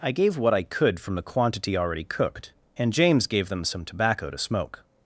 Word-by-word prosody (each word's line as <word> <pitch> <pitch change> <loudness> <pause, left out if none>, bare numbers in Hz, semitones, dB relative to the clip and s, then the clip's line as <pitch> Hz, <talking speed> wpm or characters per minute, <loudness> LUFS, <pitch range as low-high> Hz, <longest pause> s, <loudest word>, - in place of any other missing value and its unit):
I 130 - +1
gave 195 +7 +2
what 115 -4 +3
I 95 - +2
could 85 - +1
from 95 - -7
the 90 - -3
quantity 105 -2 -1
already 85 -3 -2
cooked, - - -4 0.2
and 120 -1 0
James 155 -4 +5
gave 100 -5 0
them 95 -3 -5
some 85 0 -3
tobacco 110 -3 -1
to 70 - -11
smoke. - - -4
100 Hz, 215 wpm, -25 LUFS, 90-120 Hz, 0.2 s, James